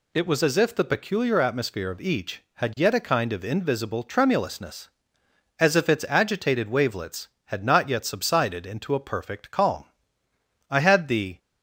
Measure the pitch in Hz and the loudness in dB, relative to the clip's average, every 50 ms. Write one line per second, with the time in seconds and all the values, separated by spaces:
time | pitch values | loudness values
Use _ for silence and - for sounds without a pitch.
0 | _ _ _ 160 175 180 156 135 170 147 123 180 226 226 - - - - 135 - | _ _ _ -2 0 0 0 0 0 0 2 2 0 2 0 -4 0 0 -2 -4
1 | - - 190 214 247 240 220 180 131 123 110 123 117 - - 107 95 92 92 90 | -2 -4 -2 -2 0 2 2 2 2 2 0 -4 -6 -6 -4 -4 -4 -4 -6 -6
2 | 165 190 165 104 90 - - - _ _ _ - 123 117 110 131 160 208 233 240 | -2 -2 -2 -2 -4 -8 -12 -14 _ _ _ -4 -4 -4 0 2 2 2 2 0
3 | - - 135 120 117 117 110 92 85 104 147 196 180 156 127 107 113 110 110 117 | 0 0 0 0 2 0 -2 -4 -2 -2 -2 -2 0 0 -2 -2 -2 -4 -6 -8
4 | - - - 247 269 269 240 131 95 - - - 92 80 - - - _ _ _ | -8 -2 0 2 4 4 4 2 0 -4 -8 -12 -12 -14 -14 -16 -20 _ _ _
5 | _ _ _ _ _ _ _ _ _ _ _ - 165 156 151 170 156 - 156 - | _ _ _ _ _ _ _ _ _ _ _ 2 2 4 4 4 4 4 2 0
6 | - - 139 165 214 214 214 185 - 143 135 120 113 104 117 139 147 127 104 92 | 0 0 2 2 2 2 -2 -2 0 0 0 0 -2 0 2 2 2 2 0 -4
7 | 82 82 - - - _ _ _ _ _ - 98 101 120 147 180 - 139 127 110 | -8 -8 -10 -14 -14 _ _ _ _ _ -8 -4 0 2 2 2 2 0 -4 -4
8 | - - - 98 - - 170 165 143 104 87 87 90 95 107 113 - - 143 135 | -4 -6 -8 -4 -2 0 2 2 2 0 -2 -8 -10 -10 -10 -10 -4 -4 -4 -4
9 | - - - 92 - - 101 - - - - - 202 175 92 73 - _ _ _ | -2 -6 -6 -6 -6 -8 -12 -12 -12 -6 0 2 2 2 0 -4 -10 _ _ _
10 | _ _ _ _ _ _ _ _ _ _ _ _ _ _ 139 139 151 190 196 190 | _ _ _ _ _ _ _ _ _ _ _ _ _ _ 0 4 6 6 6 4
11 | 160 135 123 110 101 92 87 _ _ _ _ _ | 4 0 0 0 0 -4 -8 _ _ _ _ _